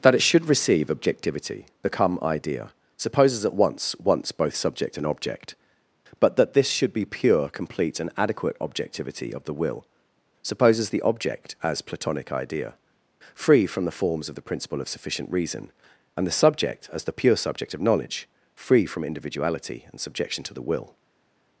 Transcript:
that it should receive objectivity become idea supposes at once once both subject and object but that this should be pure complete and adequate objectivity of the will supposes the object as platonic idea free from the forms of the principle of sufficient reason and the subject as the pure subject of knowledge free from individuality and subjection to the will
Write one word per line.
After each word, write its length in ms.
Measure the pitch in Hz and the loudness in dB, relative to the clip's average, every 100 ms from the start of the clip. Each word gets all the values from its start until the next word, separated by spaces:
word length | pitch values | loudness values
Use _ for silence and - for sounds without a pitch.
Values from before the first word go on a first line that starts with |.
that 140 | 131 | 6
it 60 | 123 | 4
should 260 | - 165 160 | 4 2 4
receive 400 | 143 - 87 76 | 0 4 2 2
objectivity 760 | 76 87 - - 73 - 50 - _ | -2 -2 -2 -6 -6 -10 -12 -14 _
become 340 | 98 - 95 90 | -6 0 0 0
idea 500 | 80 78 80 65 52 _ _ - | -2 -2 -4 -6 -8 _ _ -8
supposes 480 | - - 139 117 | -2 4 4 4
at 80 | 101 | -2
once 420 | 98 92 - - - | 4 2 2 -8 -2
once 320 | 98 78 - | 2 2 0
both 240 | - 78 | -2 -2
subject 420 | - 80 65 - - | 0 -4 -2 -6 -4
and 80 | |
object 500 | 76 69 - - - - _ _ _ _ _ - | -4 -4 -6 -8 -14 -20 _ _ _ _ _ 2
but 180 | 110 - | 4 4
that 160 | 110 | 4
this 140 | 139 131 | 4 2
should 240 | - 123 | 0 -2
be 140 | 110 | -2
pure 440 | 95 - 123 85 71 | -6 0 4 4 2
complete 500 | - 85 - 82 - | -6 -8 -2 -2 -2
and 100 | 80 - | -6 -2
adequate 400 | 104 - 80 - | -2 -2 -4 -4
objectivity 720 | 76 - - - 64 - 60 | -8 -8 -8 -8 -10 -8 -10
of 120 | 60 | -8
the 100 | 76 | -8
will 320 | 73 80 57 _ _ _ _ _ _ | -4 -4 -4 _ _ _ _ _ _
supposes 480 | - 104 123 113 110 | -10 4 6 6 0
the 140 | 107 | 0
object 560 | 98 117 - 55 - - | 0 0 -4 -6 -14 -6
as 180 | 80 78 | -4 -4
platonic 500 | - - - 73 - | -6 -6 -4 -6 -6
idea 460 | 67 65 78 57 _ _ _ _ _ - | -6 -4 -6 -6 _ _ _ _ _ -20
free 320 | - - 139 92 | -4 6 6 6
from 160 | - | 0
the 160 | 87 - | -4 -2
forms 300 | 92 80 76 | -2 -2 -6
of 80 | 71 | -12
the 100 | - | -8
principle 320 | 78 - 73 | -8 -6 -6
of 80 | 69 | -6
sufficient 420 | - - - - | -8 -8 -8 -4
reason 360 | 90 80 55 50 _ _ _ _ | -2 -2 -6 -12 _ _ _ _
and 100 | - | -4
the 140 | 90 - | -2 4
subject 500 | - 147 69 - - | 4 4 -4 -6 -12
as 100 | 82 | -8
the 160 | - - | -8 0
pure 160 | 127 | 2
subject 380 | 107 - - - | 2 0 -6 -8
of 80 | 76 | -2
knowledge 480 | 104 95 60 - - _ _ | 0 0 -2 -10 -12 _ _
free 300 | - - 127 | -20 4 4
from 180 | 85 90 | 4 -4
individuality 840 | 76 73 73 73 78 80 - 58 - | -6 -6 -8 -4 -2 -4 -8 -12 -14
and 80 | - | -14
subjection 460 | - - - - | -12 -6 -6 -6
to 80 | 71 | -10
the 140 | 64 62 | -10 -4
will 280 | 76 52 _ _ _ _ _ _ _ | -4 -4 _ _ _ _ _ _ _